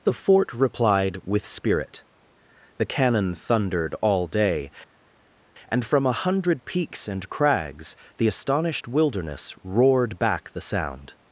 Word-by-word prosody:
The -, -, +3 dB
fort 195 Hz, 0 st, +4 dB
replied 105 Hz, -7 st, +2 dB
with 105 Hz, +2 st, -1 dB
spirit. -, -, -2 dB, 0.7 s
The -, -, +1 dB
cannon 110 Hz, -9 st, +1 dB
thundered 90 Hz, -4 st, -1 dB
all 100 Hz, -4 st, +2 dB
day, 95 Hz, -6 st, 0 dB, 1.0 s
and 120 Hz, +1 st, 0 dB
from 135 Hz, +3 st, +2 dB
a 125 Hz, -, +1 dB
hundred 180 Hz, -7 st, 0 dB
peaks 175 Hz, -9 st, -3 dB
and 95 Hz, -2 st, -6 dB
crags 135 Hz, -, 0 dB, 0.2 s
the 115 Hz, -, +2 dB
astonished 145 Hz, -, -1 dB
wilderness 120 Hz, -, -1 dB
roared 120 Hz, +2 st, +3 dB
back -, -, 0 dB
the -, -, -7 dB
sound. 70 Hz, -1 st, -4 dB
110 Hz, 125 wpm, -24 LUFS, 95-135 Hz, 1.0 s, fort